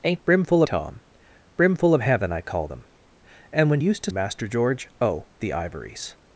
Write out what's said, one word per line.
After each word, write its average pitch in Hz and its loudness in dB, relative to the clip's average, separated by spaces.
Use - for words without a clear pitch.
"Ain't 175 -2
brimful, 175 4
Tom? - -2
brimful 175 4
of 139 4
heaven 110 0
I 82 -4
call 82 -6
them." 69 -14
"And 156 2
when 147 2
used 196 0
to - -4
Master 98 -4
George, 120 -2
oh! 92 -2
the 90 -4
ivories." 82 -10